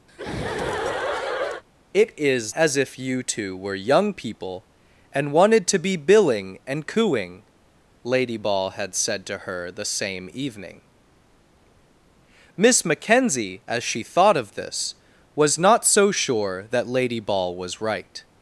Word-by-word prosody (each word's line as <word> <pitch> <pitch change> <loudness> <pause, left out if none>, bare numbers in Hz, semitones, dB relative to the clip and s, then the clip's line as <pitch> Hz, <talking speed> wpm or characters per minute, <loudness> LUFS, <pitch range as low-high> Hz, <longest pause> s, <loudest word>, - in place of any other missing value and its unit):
"It 430 +3 +3
is 130 -7 0
as 160 -3 +2
if 135 -2 -1
you 130 0 -4
two 95 -5 -5
were 100 +1 -7
young 185 - +2
people, 95 - -11 0.5
and 140 +1 -2
wanted 200 +4 +6
to 195 - +4
be 190 0 -2
billing 140 - +3
and 145 +3 -6
cooing," 105 - -1 0.6
Lady 125 -2 -1
Ball 100 -3 -2
had 95 +1 -8
said 95 -1 -1
to 100 - -7
her 90 +1 -9
the 105 - -10
same 95 -3 -4
evening. 125 -6 -10 1.7
Miss 240 +4 +6
Mackenzie, 155 - +1
as - - -3
she - - -3
thought - - +4
of - - -5
this, - - -5 0.4
was 150 0 +4
not 200 +8 +5
so 205 -1 +7
sure 100 - -2
that 120 0 -1
Lady 125 -1 -1
Ball 95 -4 -3
was 90 +1 -8
right. 110 -1 -6
125 Hz, 135 wpm, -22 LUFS, -, 1.7 s, so